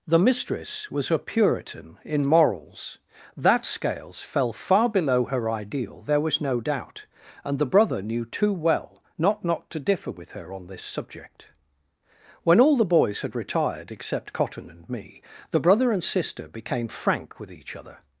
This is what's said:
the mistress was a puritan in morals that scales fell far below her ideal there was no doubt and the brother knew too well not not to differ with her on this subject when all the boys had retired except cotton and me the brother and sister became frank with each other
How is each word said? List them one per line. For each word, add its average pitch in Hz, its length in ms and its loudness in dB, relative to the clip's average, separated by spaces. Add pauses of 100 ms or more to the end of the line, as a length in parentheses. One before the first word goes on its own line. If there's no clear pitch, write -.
the 165 120 6
mistress 175 680 0
was 143 220 -2
a 160 80 2
puritan 127 840 -2
in 147 220 -2
morals 113 720 0 (400)
that 196 300 2
scales 87 560 -6
fell 127 280 0
far 190 380 2
below 143 360 2
her 123 220 -2
ideal 107 540 -4
there 147 180 0
was 151 220 -2
no 135 180 0
doubt 123 460 -6 (380)
and 139 160 -2
the 143 80 2
brother 156 340 4
knew 113 240 -4
too 208 260 0
well 156 520 0 (160)
not 185 260 0
not 170 240 -2
to 160 100 -6
differ 175 300 -2
with 87 220 -12
her 87 200 -10
on 95 140 -10
this 90 180 -12
subject - 680 -12 (880)
when 170 180 6
all 285 180 6
the 180 180 2
boys 113 260 4
had 120 140 -6
retired 104 560 -2
except - 420 -6
cotton 90 380 -4
and 85 180 -18
me 117 320 -10 (300)
the 160 80 2
brother 214 320 6
and 185 120 0
sister - 440 -4
became 120 400 -4
frank 110 520 -4
with 95 120 -10
each 82 240 -14
other - 240 -14 (220)